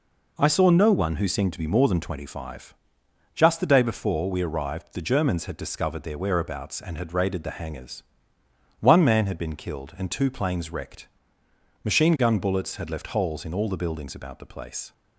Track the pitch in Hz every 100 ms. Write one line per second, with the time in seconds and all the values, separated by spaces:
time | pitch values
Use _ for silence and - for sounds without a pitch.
0 | _ _ _ - 151 - 185 170 214 151
1 | 82 80 101 - 95 87 80 104 131 87
2 | - 71 71 71 64 65 - _ _ _
3 | _ _ _ - 160 - 151 135 120 -
4 | 110 80 92 92 85 78 71 78 - -
5 | 80 135 156 87 - 85 95 - 80 78
6 | 78 73 98 90 76 71 69 - - 80
7 | 85 87 95 90 78 - 80 71 64 -
8 | _ _ _ _ _ _ _ _ 113 175
9 | 147 110 101 87 80 78 - 71 69 -
10 | 92 - 135 - 95 90 80 82 67 -
11 | - _ _ _ _ _ _ _ 110 -
12 | 160 165 117 107 98 95 90 - 82 80
13 | - 110 90 78 80 90 107 90 85 78
14 | 69 - 67 65 65 - 60 - - _
15 | _